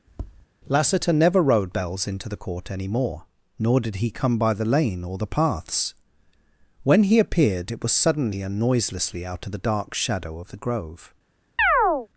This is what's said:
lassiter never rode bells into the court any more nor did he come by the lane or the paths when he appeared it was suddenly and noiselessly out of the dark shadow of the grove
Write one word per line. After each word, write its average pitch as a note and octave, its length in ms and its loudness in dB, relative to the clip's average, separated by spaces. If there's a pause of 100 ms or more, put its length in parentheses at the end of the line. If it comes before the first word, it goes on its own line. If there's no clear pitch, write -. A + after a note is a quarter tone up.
(680)
lassiter D#3 420 0
never E3+ 320 4
rode A2 300 4
bells F#2 340 -4
into G2 220 -6
the G2 80 -6
court F2+ 340 -8
any F#2+ 180 -4
more G2+ 380 -2 (320)
nor A#2+ 240 4
did A2 140 -4
he G#2+ 160 0
come A#2+ 260 0
by A2 160 2
the G#2 120 -2
lane A2+ 380 0
or F2+ 140 -6
the G#2 80 -2
paths - 720 -2 (880)
when F#3+ 220 6
he G#3 120 4
appeared A#2 560 2
it A#2 120 -6
was A#2+ 100 -2
suddenly A#2+ 500 0
and G2 160 -4
noiselessly G#2+ 680 -2
out F2+ 220 -8
of F#2 60 -6
the G2+ 60 -8
dark G#2+ 360 -4
shadow F2 460 -4
of F2+ 80 -12
the G#2+ 100 -14
grove F#2+ 560 -6 (1040)